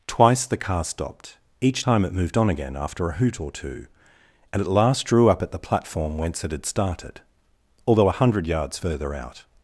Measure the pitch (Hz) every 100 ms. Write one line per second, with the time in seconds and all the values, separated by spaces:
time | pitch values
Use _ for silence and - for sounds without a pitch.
0 | - - 117 123 - - - 90 80 -
1 | 71 - - _ _ _ 131 131 - 110
2 | 92 92 85 117 107 73 69 67 76 -
3 | 85 82 123 - 76 - 71 62 60 _
4 | _ _ _ _ _ 101 87 98 113 139
5 | - 117 117 90 90 85 - 98 - 90
6 | 78 78 82 80 80 76 - - 95 85
7 | - - _ _ _ _ _ _ - 110
8 | 98 - 127 104 80 80 71 - 92 73
9 | 71 71 60 - _ _